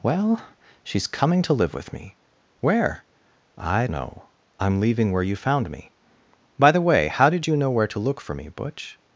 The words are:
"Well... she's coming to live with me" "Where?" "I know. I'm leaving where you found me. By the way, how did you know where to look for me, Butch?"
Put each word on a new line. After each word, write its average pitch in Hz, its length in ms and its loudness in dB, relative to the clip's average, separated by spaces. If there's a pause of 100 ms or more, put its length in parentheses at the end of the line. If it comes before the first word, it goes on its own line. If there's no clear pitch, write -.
"Well... 208 380 0 (420)
she's - 240 -4
coming 175 360 2
to 160 100 0
live 101 200 2
with - 200 -10
me" - 240 -16 (420)
"Where?" 190 460 0 (520)
"I 101 320 0
know. 67 380 -8 (320)
I'm 98 200 2
leaving 110 320 2
where 92 120 0
you 98 120 -2
found 135 340 -2
me. - 220 -16 (640)
By 139 140 8
the 180 100 2
way, 120 260 4
how 135 220 4
did 170 180 -2
you 156 80 2
know 139 140 0
where 110 180 2
to - 120 -6
look 131 200 -2
for - 140 -10
me, 71 140 -10
Butch?" - 520 -12 (160)